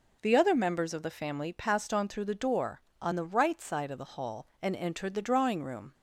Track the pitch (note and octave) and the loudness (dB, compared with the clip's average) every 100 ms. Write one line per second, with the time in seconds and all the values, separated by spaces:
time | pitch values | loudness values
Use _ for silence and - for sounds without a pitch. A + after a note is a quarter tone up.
0 | _ _ G#3+ A#3+ F#4+ D#4 F#3 E3+ E3 E3 | _ _ 4 6 8 4 4 2 -2 -2
1 | D#3+ - D3+ D3 D#3 - G#3+ G#3 - G#3+ | -6 -4 -4 -4 -6 -4 2 2 2 -2
2 | G3+ - G3+ G3+ C4 A3 A#2 - _ _ | 0 -4 -4 -2 0 0 0 -6 _ _
3 | E3+ F3 E3 G#3 D#4 E4 - D#3 C#3+ C3+ | -2 -2 0 2 2 0 -4 -4 -4 -6
4 | C#3 - B2 A2 - _ F#3+ F#3 F3 E3 | -10 -6 -6 -6 -12 _ -4 -2 -4 -4
5 | F#3+ G3+ G3+ B3+ C4 F#3 C3+ A#2 A2 _ | -4 -4 0 2 2 -2 -6 -8 -12 _